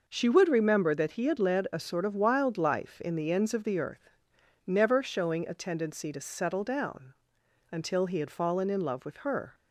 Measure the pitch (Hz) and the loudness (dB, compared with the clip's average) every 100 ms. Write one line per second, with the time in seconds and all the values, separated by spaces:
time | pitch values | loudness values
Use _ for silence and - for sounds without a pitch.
0 | _ - 240 285 359 240 214 214 170 151 | _ 0 4 6 6 6 6 4 4 2
1 | 156 - 262 311 185 185 190 165 - 175 | -2 -2 -2 0 2 0 -2 -6 -4 -4
2 | 202 202 208 269 269 208 156 120 - - | -2 0 2 2 0 0 0 0 -6 -10
3 | - 165 156 180 220 233 214 185 139 - | -6 -4 0 0 0 -2 -2 -2 -4 -8
4 | _ _ _ _ _ _ - 185 220 254 | _ _ _ _ _ _ -2 2 4 2
5 | 262 - 170 165 - 170 - 165 160 - | 0 -2 0 -2 -4 -8 -6 -4 -6 -6
6 | 156 143 - - 175 185 208 277 208 - | -10 -8 -12 -4 -2 -2 -2 -4 -4 -8
7 | 131 _ _ _ _ _ _ 170 160 185 | -20 _ _ _ _ _ _ -8 -2 0
8 | 185 180 147 - 170 180 190 196 156 127 | 0 -2 -4 -2 0 0 0 0 -2 -4
9 | 147 - 277 214 127 _ _ | -8 -8 -4 -4 -6 _ _